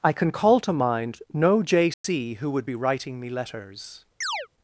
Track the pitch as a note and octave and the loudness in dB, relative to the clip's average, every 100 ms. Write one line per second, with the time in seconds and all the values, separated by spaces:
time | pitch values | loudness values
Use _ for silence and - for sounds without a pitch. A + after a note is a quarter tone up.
0 | D#3 - E3+ - G#3 B3 - D#3 B2 A#2 | 2 2 0 4 6 6 4 0 2 0
1 | A#2 A2+ - D3+ E3 G#3+ F3 F3 E3+ - | -2 -8 -8 2 4 4 4 4 4 0
2 | - E3 A#2 G#2+ D3 C#3 C3 A#2 C3 C3+ | -4 -2 -2 -6 -4 -4 -4 -4 -2 -2
3 | C#3 B2+ B2 B2 A#2+ A2+ G2 G2 - - | -6 -10 -8 -8 -8 -10 -14 -16 -18 -20
4 | _ _ - G#5+ B4+ _ | _ _ -8 -8 -12 _